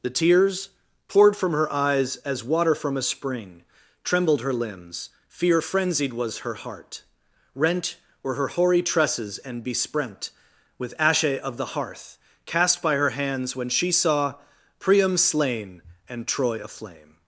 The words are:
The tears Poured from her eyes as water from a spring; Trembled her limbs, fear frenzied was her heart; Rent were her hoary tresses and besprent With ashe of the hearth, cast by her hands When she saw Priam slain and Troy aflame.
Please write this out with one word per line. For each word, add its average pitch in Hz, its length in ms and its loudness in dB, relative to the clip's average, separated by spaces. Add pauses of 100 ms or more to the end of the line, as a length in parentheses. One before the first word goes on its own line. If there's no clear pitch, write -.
The 123 60 -4
tears 175 600 4 (380)
Poured 202 280 8
from 180 160 -2
her 151 200 0
eyes 143 460 2
as 135 260 -6
water 160 300 2
from 139 220 -2
a 135 60 -2
spring; 113 640 -6 (420)
Trembled 165 360 2
her 131 120 -2
limbs, 98 560 -6 (180)
fear 170 340 2
frenzied 156 540 -2
was 117 260 -4
her 117 140 -6
heart; 101 480 -12 (540)
Rent 170 420 -2 (240)
were 131 140 -4
her 135 120 -2
hoary 180 360 2
tresses 123 560 0
and 120 240 -10
besprent 123 680 -6 (480)
With 123 220 -8
ashe 156 240 4
of 135 340 -2
the 131 160 -2
hearth, 120 440 -8 (280)
cast 175 340 2
by 156 140 2
her 139 160 2
hands 131 460 -4
When 127 140 -4
she 180 200 0
saw 147 460 2 (420)
Priam 190 400 4
slain 113 640 0 (260)
and 120 200 -6
Troy 113 360 -2
aflame. 80 520 -16 (120)